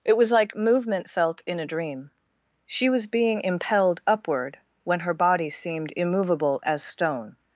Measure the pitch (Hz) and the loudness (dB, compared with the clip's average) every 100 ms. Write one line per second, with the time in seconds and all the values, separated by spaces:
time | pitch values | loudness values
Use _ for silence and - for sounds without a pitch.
0 | - 220 226 233 214 - 220 254 233 190 | 4 4 6 4 2 0 2 2 2 -4
1 | 170 - 165 170 - 175 151 165 165 135 | -4 0 0 -2 -6 -6 -4 -6 -6 -8
2 | 143 _ _ _ _ _ - - 262 254 | -14 _ _ _ _ _ -6 0 2 0
3 | 208 233 226 220 185 180 - 208 190 175 | 0 0 0 0 -2 -4 0 2 4 2
4 | - 214 - 139 131 - _ _ - 175 | 0 0 0 -4 -4 -12 _ _ -4 -2
5 | 175 165 175 180 151 - 175 160 156 - | -2 0 2 2 -2 -6 -6 -6 -6 -4
6 | 175 185 185 165 151 139 - 151 - - | 0 0 0 0 0 0 -2 -2 -2 0
7 | 165 131 110 117 _ | -2 -2 -8 -18 _